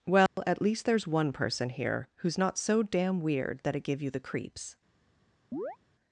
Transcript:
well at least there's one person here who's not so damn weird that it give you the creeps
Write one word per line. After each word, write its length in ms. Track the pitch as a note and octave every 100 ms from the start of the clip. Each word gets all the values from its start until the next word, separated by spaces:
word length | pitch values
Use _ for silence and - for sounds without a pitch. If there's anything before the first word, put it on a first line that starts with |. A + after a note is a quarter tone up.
well 380 | - F#3+ F#3+ - F3+
at 140 | F3
least 260 | G3+ A3 -
there's 200 | A3+ E3
one 260 | D#3 D3+
person 380 | C3 A2+ - B2+
here 380 | B2 A#2 A2+ B2 _
who's 200 | F3 D#3+
not 200 | F#3+ -
so 240 | - G#3+
damn 380 | G#3+ F3+ F#3 F#3+
weird 400 | D#3 C#3 - C3+
that 120 | D3 C#3+
it 60 |
give 200 | - C#3
you 80 | C#3
the 100 | C3
creeps 560 | - C3 - - - - _ _ _ _ _ _ _ C#4 B4+ A#5+ _ _ _